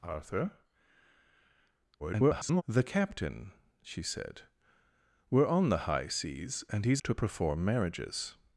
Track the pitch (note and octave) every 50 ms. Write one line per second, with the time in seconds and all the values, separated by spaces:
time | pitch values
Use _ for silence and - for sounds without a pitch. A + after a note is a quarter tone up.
0 | - F2 D#2+ D#2 - - G2+ F#2+ D3+ G#3 - _ _ _ _ _ _ _ _ _
1 | _ _ _ _ _ _ _ _ _ _ _ _ _ _ _ _ _ _ _ _
2 | D2 D#2 F2+ G#2+ B2+ D3 D3 - - - D#3+ F3+ - - A2 B2+ - - - G3
3 | G3 - - - F#2 D2 A1+ A1+ - G2+ - _ _ _ _ _ _ - - F2
4 | E2+ - - - - - - - - _ _ _ _ _ _ _ _ _ _ _
5 | _ _ _ _ _ _ B2+ B2+ D3 - E3 F#3 F#3+ C3+ F#2 D2+ - F2 D2+ C2+
6 | C2+ - - - - D#2 C2+ C#2 E2 C3 - - - - - G#2+ G2+ A#2+ C3+ C3+
7 | - - A#2 - A#2+ G2+ - - F#2 D#2 C#2+ D#2+ F2 G2+ A#2 B2+ F#2+ F2 E2+ -
8 | G1+ - - - - - - _ _ _ _